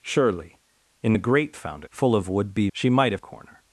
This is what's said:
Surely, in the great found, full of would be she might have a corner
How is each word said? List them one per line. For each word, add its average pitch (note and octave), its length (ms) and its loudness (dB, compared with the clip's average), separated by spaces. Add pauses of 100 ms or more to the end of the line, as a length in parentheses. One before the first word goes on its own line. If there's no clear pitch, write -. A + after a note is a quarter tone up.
Surely, G2 560 -2 (460)
in A2 100 4
the G#2+ 80 4
great C3+ 380 -2
found, D#2 340 -14
full B2+ 240 2
of F#2+ 140 2
would G2 260 -2
be G2+ 180 0
she - 160 -2
might B2+ 240 2
have F#2+ 80 -6
a F#2 40 -10
corner - 440 -20 (100)